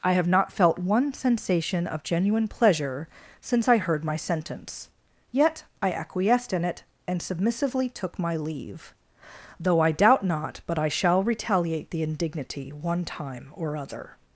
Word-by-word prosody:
I 185 - +4
have 180 -1 +2
not 185 +2 +4
felt 175 -4 +4
one 220 +10 +2
sensation 185 -9 0
of 155 -3 -6
genuine 205 +6 +1
pleasure 155 - +2 0.3
since 240 -1 0
I 245 -1 +8
heard 165 -6 -1
my 155 -1 -2
sentence; 160 +1 -6 0.4
yet 315 +5 +2
I 195 -3 +1
acquiesced 195 +8 0
in 175 -1 0
it, 175 - -4 0.2
and 180 -1 -2
submissively 235 - -1
took 190 -8 -8
my 170 -2 -1
leave; 155 -4 -8 0.6
though 170 -1 +3
I 160 0 +5
doubt 210 - +6
not 160 -5 -3
but 170 -2 -2
I 155 - +2
shall 175 +4 +3
retaliate 190 -7 -1
the 165 - -3
indignity 150 -3 -5
one 170 +4 -3
time 135 -3 -9
or 155 -4 -5
other. 140 -2 -10
175 Hz, 160 wpm, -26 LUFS, 160-210 Hz, 0.6 s, I